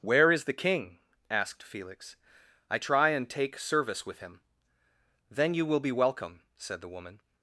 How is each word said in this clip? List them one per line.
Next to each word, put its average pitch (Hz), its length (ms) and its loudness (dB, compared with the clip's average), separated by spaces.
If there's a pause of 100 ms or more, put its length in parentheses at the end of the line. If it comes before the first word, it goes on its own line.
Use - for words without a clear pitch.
"Where 139 300 6
is 160 140 2
the - 160 -4
king?" 131 360 0 (320)
asked 107 320 -2
Felix; - 540 -14 (560)
"I 117 80 0
try 143 300 4
and 135 200 0
take 139 300 -4
service 135 460 -2
with - 160 -12
him." 90 180 -16 (920)
"Then 147 240 0
you 165 120 0
will 151 160 2
be 139 100 -2
welcome," 117 520 0 (120)
said 90 260 -10
the 92 60 -14
woman. 90 320 -14 (240)